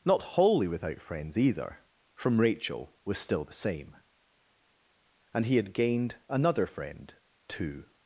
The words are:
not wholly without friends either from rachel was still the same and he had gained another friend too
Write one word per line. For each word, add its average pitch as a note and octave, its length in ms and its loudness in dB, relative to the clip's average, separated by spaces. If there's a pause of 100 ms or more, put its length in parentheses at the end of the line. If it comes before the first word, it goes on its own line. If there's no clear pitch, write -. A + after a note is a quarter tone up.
not F#3+ 180 2
wholly F3+ 460 4
without E2 320 -4
friends D#2 380 -6
either F#2+ 480 0 (300)
from A#2 240 2
rachel D2+ 540 0 (120)
was G2 120 -2
still E2 260 -2
the - 100 -8
same D#2+ 440 -4 (1400)
and A2+ 120 0
he B2+ 120 2
had G2+ 160 0
gained A#2+ 420 0 (140)
another C3+ 380 2
friend D2 500 -10 (340)
too C#2+ 380 -8 (180)